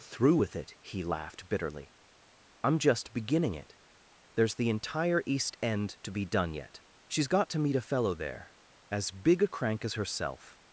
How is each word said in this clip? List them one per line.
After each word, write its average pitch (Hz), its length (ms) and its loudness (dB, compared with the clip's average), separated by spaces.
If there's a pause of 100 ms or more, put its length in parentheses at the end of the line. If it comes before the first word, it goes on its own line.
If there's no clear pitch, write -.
"Through 143 360 4
with 113 200 2
it!" 78 240 -8
he 92 240 -6
laughed 80 440 -6
bitterly. 76 440 -4 (720)
"I'm 151 140 2
just 139 340 2
beginning 123 420 0
it. - 220 -12 (580)
There's 113 200 4
the 117 160 0
entire 160 560 0
East - 360 -2
End 104 400 -2
to - 80 -8
be 101 140 -2
done 87 300 0
yet: 71 260 -10 (260)
she's 147 220 -2
got 185 220 2
to 160 80 -2
meet 143 180 2
a 127 60 2
fellow 117 340 0
there 73 420 -8 (340)
as 104 200 -2
big 160 320 2
a 202 60 2
crank 110 360 -2
as 110 100 -4
herself. - 680 -6 (120)